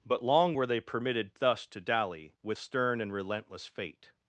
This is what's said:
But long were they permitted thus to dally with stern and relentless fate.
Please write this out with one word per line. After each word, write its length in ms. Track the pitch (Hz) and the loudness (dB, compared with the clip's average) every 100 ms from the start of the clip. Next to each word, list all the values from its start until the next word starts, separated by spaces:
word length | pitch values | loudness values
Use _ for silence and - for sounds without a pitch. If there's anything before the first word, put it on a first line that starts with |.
But 180 | 117 120 | -2 -2
long 320 | 123 151 175 | 4 4 4
were 120 | 147 127 | 2 0
they 140 | 117 | 0
permitted 520 | - 120 127 117 98 _ | 0 -2 0 0 -2 _
thus 300 | 131 113 - | 2 2 -4
to 120 | 104 | -10
dally 540 | 87 113 101 82 78 _ | 0 0 0 -4 -12 _
with 180 | 107 | -6
stern 460 | 107 - 135 123 117 | -4 -2 0 0 0
and 120 | 104 | -2
relentless 540 | 98 95 107 - 90 - | -4 -4 -6 -6 -14 -12
fate. 440 | - 87 - - _ | -8 -10 -10 -20 _